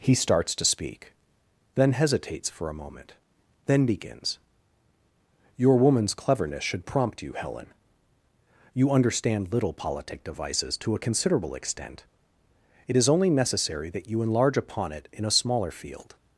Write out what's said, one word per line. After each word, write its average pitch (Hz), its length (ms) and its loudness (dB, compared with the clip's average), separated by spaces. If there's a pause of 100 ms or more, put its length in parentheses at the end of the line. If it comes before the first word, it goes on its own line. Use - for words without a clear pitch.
He 131 120 6
starts - 400 0
to - 100 -6
speak, - 480 -4 (640)
then 135 160 6
hesitates 127 580 -2
for 80 200 -8
a 76 100 -10
moment, 71 340 -16 (540)
then 139 180 4
begins: 73 540 -6 (1200)
"Your 127 200 6
woman's 120 380 6
cleverness 76 480 -2
should - 240 -6
prompt 127 340 -2
you, 69 120 -10
Helen. 58 340 -10 (1040)
You 131 160 2
understand 113 640 2
little 107 200 0
politic 71 500 -8
devices 73 540 -6
to 110 180 -2
a - 100 -8
considerable 110 480 -2
extent; - 520 -10 (840)
it 123 80 0
is 123 140 6
only 180 200 4
necessary 92 600 0
that 95 180 -10
you 110 140 -2
enlarge 123 340 2
upon 92 360 -4
it 76 200 -14
in 104 120 -6
a 107 100 0
smaller 117 380 0
field. - 420 -16 (220)